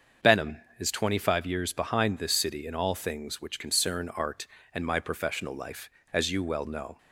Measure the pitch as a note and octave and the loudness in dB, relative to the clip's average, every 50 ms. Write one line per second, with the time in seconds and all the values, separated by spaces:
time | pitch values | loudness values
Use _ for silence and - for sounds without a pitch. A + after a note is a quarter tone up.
0 | _ _ _ _ - A#2 A2 G2 D#2+ D2+ D2+ - - _ - - F2+ - - - | _ _ _ _ 8 8 8 8 4 -2 -6 -10 -16 _ -10 -6 -4 -4 0 0
1 | G#2+ G2+ G2+ G2 - - F2+ E2+ E2+ F2+ F2+ F2+ F2+ - - - F2 - A#2+ A2+ | 2 2 2 2 4 4 4 4 2 0 -2 0 -2 -2 -2 -4 -2 0 2 2
2 | A2 G#2+ F#2+ - E2+ D#2+ - - - D#2+ D2 D2 D2 D#2+ E2 E2 F2+ F#2 F2+ - | 4 2 2 0 -2 0 0 0 0 -2 -4 -4 -8 -6 -2 0 0 0 0 0
3 | - F2+ D#2 D2+ D2 C#2+ - - D#2 D#2+ - - - D2+ - - - F#2 F2 F2 | -2 -4 -4 -4 -6 -8 -8 -8 -8 -10 -8 -8 -4 0 2 2 2 2 0 -2
4 | F2 F2 - E2+ D#2 D2+ D2 - - _ - - - - - F2 E2+ E2 E2 E2 | -4 -4 -2 -2 -4 -4 -4 -8 -14 _ -16 -20 -20 -8 -6 -4 0 2 0 0
5 | - - D#2+ - - D#2 - - - C#2+ C2+ C#2 B1 - D2 - - - _ - | 0 -2 -4 -2 -2 -4 -2 -4 -6 -8 -8 -8 -10 -10 -12 -12 -14 -18 _ -20
6 | _ _ - E2+ E2 E2 F#2 F#2+ F2+ E2 D#2+ D2 C#2+ D2+ D#2 D2+ C2+ C#2 C#2+ _ | _ _ 0 0 0 2 0 -2 -2 -2 -2 -2 -2 -4 -6 -8 -8 -10 -14 _
7 | _ _ | _ _